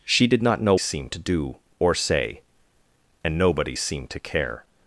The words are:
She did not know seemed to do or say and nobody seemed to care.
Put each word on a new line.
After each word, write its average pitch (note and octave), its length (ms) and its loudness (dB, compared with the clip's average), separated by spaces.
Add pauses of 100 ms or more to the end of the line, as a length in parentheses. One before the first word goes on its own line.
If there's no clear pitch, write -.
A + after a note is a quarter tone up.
She - 240 2
did A#2+ 160 2
not A#2 180 2
know G2+ 140 6
seemed D2 380 -4
to - 60 -10
do D#2+ 380 -2 (220)
or F2 160 4
say B1 480 -2 (840)
and D#2+ 120 0
nobody D2+ 360 2
seemed C2+ 360 -8
to - 100 -12
care. B1 460 -4 (220)